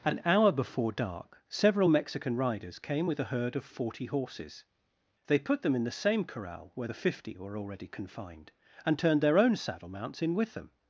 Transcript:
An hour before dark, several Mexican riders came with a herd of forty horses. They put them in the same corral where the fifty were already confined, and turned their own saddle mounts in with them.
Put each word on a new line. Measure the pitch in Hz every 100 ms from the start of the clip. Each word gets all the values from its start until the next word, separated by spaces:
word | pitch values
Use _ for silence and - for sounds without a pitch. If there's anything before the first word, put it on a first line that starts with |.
An | 156 -
hour | 175 196 214
before | 135 120 - 113
dark, | 107 104 85 - - _
several | - 208 202 185
Mexican | 151 147 143 135 120
riders | 127 107 101 -
came | - 147
with | 175 147
a |
herd | 110 127 120 131
of |
forty | - - 117 - 131
horses. | 147 127 - 76 - _ _ _ _ _ _ -
They | 143
put | 143 285
them | 165
in | 127
the | 117
same | - 202 220
corral | 170 120 92 85 82 -
where |
the | 113
fifty | 110 185 - - 92
were | 98 104
already | 101 98 95
confined, | - 95 - 92 80 78 _ _ -
and | - 151
turned | 170 151
their | 147 165
own | 247 202
saddle | - 87 87
mounts | 98 113 -
in | 165 175
with | 226
them. | - 78 _